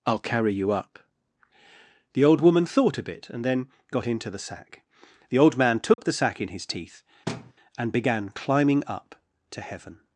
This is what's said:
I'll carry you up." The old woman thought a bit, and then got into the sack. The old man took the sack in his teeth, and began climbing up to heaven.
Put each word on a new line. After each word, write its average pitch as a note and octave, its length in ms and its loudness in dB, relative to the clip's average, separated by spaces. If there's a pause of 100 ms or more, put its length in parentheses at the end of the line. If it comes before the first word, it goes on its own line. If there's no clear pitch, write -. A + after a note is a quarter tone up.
I'll A2+ 140 0
carry A2+ 340 0
you G2 180 -2
up." - 280 -4 (1120)
The C3 120 4
old D#3 160 6
woman E3+ 240 6
thought A#3+ 320 0
a A#2+ 60 -8
bit, - 260 -14
and A#2+ 160 -8
then B2+ 220 -2 (240)
got A#2+ 160 -4
into A2+ 220 -4
the F#2+ 100 -12
sack. - 420 -16 (480)
The B2+ 100 2
old D3 180 6
man B2 220 2
took - 240 2
the D#3+ 100 -2
sack A#2 280 -2
in G2 80 -6
his F#2+ 160 -12
teeth, - 380 -12 (760)
and A#2 140 -4
began A2+ 380 -2
climbing C#3+ 580 0
up - 280 -12 (360)
to - 100 -14
heaven. E2+ 400 -16 (160)